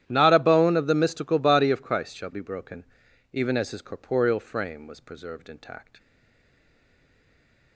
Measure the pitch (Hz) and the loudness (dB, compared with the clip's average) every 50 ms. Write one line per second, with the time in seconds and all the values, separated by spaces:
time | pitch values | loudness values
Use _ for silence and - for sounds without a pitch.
0 | _ _ 123 135 147 160 165 160 139 160 160 160 165 175 175 165 143 143 156 151 | _ _ 0 4 6 6 6 6 6 6 4 6 4 4 2 0 0 0 0 0
1 | 160 160 - - 143 - 165 151 131 147 143 143 139 135 131 - - - 120 98 | 0 -2 -2 -8 -4 -2 -2 2 4 4 4 4 4 2 0 -2 -4 -4 -4 -4
2 | 82 - - - - 92 92 101 92 - 95 90 - - 90 85 85 _ _ _ | -4 -8 -12 -14 -14 -12 -12 -12 -12 -10 -12 -12 -12 -14 -18 -18 -18 _ _ _
3 | _ _ _ _ _ _ - 131 123 123 127 123 107 - - 98 - - 98 - | _ _ _ _ _ _ -6 -4 -2 -2 -2 -2 -4 -4 -8 -14 -12 -14 -16 -16
4 | - _ 131 127 120 120 117 104 - - - 113 101 87 80 73 76 76 73 - | -8 _ 0 0 2 2 0 -2 -4 -8 -8 -6 -6 -6 -10 -14 -16 -18 -18 -20
5 | _ - 85 78 90 85 82 80 _ - 78 76 - - 50 50 _ _ _ - | _ -20 -18 -14 -14 -14 -14 -14 _ -20 -20 -20 -18 -18 -18 -18 _ _ _ -20
6 | _ _ _ _ _ _ _ _ _ _ _ _ _ _ _ _ _ _ _ _ | _ _ _ _ _ _ _ _ _ _ _ _ _ _ _ _ _ _ _ _
7 | _ _ _ _ _ _ _ _ _ _ _ _ _ _ _ | _ _ _ _ _ _ _ _ _ _ _ _ _ _ _